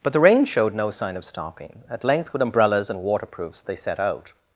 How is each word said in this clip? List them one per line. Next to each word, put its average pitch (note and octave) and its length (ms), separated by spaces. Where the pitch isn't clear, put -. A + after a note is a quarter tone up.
But C#3+ 100
the D#3 60
rain A3 260
showed A2 280
no G#2+ 160
sign G2 260
of F2+ 100
stopping, - 640
at A#2 140
length D3 300
with C3+ 80
umbrellas G#2+ 480
and G2 120
waterproofs F#2 600
they G2 140
set F2 240
out. G2 320